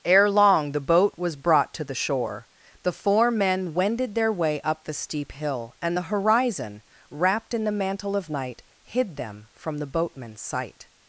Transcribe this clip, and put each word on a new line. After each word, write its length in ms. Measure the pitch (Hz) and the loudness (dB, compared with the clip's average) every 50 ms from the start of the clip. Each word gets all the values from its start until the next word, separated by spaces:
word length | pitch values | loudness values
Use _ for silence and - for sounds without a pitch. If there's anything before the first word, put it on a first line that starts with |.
| _ | _
Ere 280 | 165 185 196 202 208 | 4 6 6 6 6
long 400 | 196 208 208 202 190 160 147 143 | 6 6 6 6 6 4 2 0
the 100 | 139 147 | -4 -4
boat 340 | 139 135 165 175 196 202 - | 2 4 4 6 6 4 0
was 200 | - 180 175 151 | -2 -4 -4 -4
brought 400 | 139 135 170 160 147 - - - | -2 2 4 4 4 4 0 -4
to 80 | - 151 | -8 -6
the 100 | 131 131 | -6 -4
shore, 540 | - - - 143 131 120 107 104 104 - _ _ _ - - _ _ | -6 -2 -2 0 0 0 -2 -6 -8 -12 _ _ _ -20 -20 _ _
the 100 | _ 180 | _ -4
four 380 | - - - 202 202 214 233 240 | -4 0 0 2 4 4 4 2
men 460 | 233 214 196 190 185 190 185 170 151 | 2 2 2 2 0 0 -2 -2 0
wended 400 | 170 185 208 233 233 254 226 202 | 0 2 2 0 0 -2 -2 -2
their 180 | 226 226 220 214 | 0 0 0 0
way 260 | 175 165 156 151 147 | 0 0 0 0 0
up 240 | - 151 156 - _ | -2 -2 -4 -4 _
the 80 | - 147 | -10 -8
steep 380 | - - - - 151 143 - | -8 -8 -6 -6 -6 -6 -8
hill, 440 | - 139 151 147 139 120 117 113 - _ | -10 -6 -4 -4 -4 -4 -6 -10 -12 _
and 160 | - 170 175 | -6 -4 -2
the 140 | 180 175 | -4 -4
horizon, 760 | 160 208 202 196 214 220 240 262 247 190 - 123 107 104 107 _ _ _ - _ _ | -2 -2 0 2 2 2 4 2 0 -2 -4 -8 -8 -10 -14 _ _ _ -20 _ _
wrapped 440 | - 147 170 185 202 220 _ _ 240 | -4 0 2 2 2 0 _ _ -4
in 120 | 226 220 | -2 -2
the 120 | 214 208 | -2 -2
mantle 380 | 202 190 190 196 196 208 202 196 | -2 -2 -2 -4 -4 -4 -4 -4
of 140 | 202 175 151 | -4 -4 -4
night, 340 | 151 139 131 127 117 - _ _ _ _ | -4 -4 -4 -6 -8 -12 _ _ _ _
hid 360 | _ - - 247 254 196 147 | _ -4 -2 -2 -2 -2 -4
them 320 | 135 123 107 101 104 107 _ | -8 -8 -8 -10 -14 -16 _
from 280 | _ - - 160 151 147 | _ -8 -8 -6 -6 -6
the 80 | 147 | -8
boatman's 520 | 139 135 165 170 165 _ 139 127 113 107 - | -4 -2 -2 -2 -2 _ -12 -14 -12 -12 -12
sight. 480 | - - - 127 127 98 _ _ - _ _ _ _ | -10 -6 -6 -6 -6 -6 _ _ -20 _ _ _ _